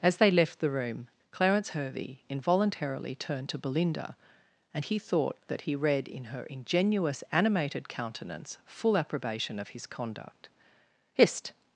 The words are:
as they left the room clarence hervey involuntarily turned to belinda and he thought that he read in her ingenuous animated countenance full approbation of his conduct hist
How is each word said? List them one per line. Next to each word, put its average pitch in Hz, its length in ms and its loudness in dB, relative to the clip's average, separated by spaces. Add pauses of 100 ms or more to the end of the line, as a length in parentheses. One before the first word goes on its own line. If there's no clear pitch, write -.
as 180 140 4
they 208 140 8
left 175 280 4
the 151 120 2
room 123 360 -4 (220)
clarence 196 400 2
hervey 135 580 -6
involuntarily 139 840 0
turned 135 360 -6
to 139 100 -6
belinda 147 580 -2 (560)
and 147 100 -4
he 214 140 -4
thought 156 400 0 (100)
that - 140 -6
he 147 140 -4
read 143 320 0
in 131 180 -10
her 120 180 -8
ingenuous 175 880 0
animated 165 560 0
countenance 85 800 -8
full 220 320 0
approbation 117 600 -4
of 104 100 -8
his - 160 -12
conduct - 640 -10 (640)
hist - 400 4 (220)